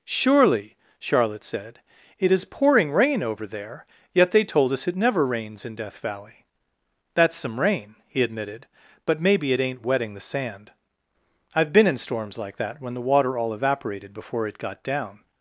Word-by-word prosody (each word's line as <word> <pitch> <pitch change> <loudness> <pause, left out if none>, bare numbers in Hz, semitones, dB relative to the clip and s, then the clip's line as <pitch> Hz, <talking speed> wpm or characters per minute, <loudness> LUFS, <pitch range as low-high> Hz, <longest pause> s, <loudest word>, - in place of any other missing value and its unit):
"Surely," 255 - +4 0.2
Charlotte 110 -3 0
said, 110 +4 -6 0.4
"it 190 -3 +1
is 190 -1 +4
pouring 245 - +3
rain 260 - +3
over 110 -3 -5
there, 105 +1 -11 0.3
yet 180 0 +5
they 215 +2 +6
told 145 -10 +2
us 135 +3 0
it 175 - -1
never 190 - +2
rains 110 -4 -5
in 115 -2 -10
Death 110 -3 -10
Valley" 105 +1 -10 0.7
"That's 165 -1 +5
some 130 -7 -1
rain," 115 - 0
he 130 - 0
admitted, 110 -3 -7 0.4
"but 160 -1 0
maybe 185 -7 +3
it 130 - +2
ain't 130 -2 -3
wetting 120 -4 -1
the 100 - -14
sand. 110 -7 -6 0.8
I've 160 -1 +1
been 215 -1 +8
in 145 -9 +1
storms 110 -1 -3
like 100 -3 -9
that - - -6
when 125 -3 -9
the 125 - -7
water 130 -1 +2
all 115 -1 -2
evaporated 105 -6 -3
before 110 +1 -5
it 105 - -11
got - - -9
down." 130 -7 -5
125 Hz, 180 wpm, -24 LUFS, 110-165 Hz, 0.8 s, been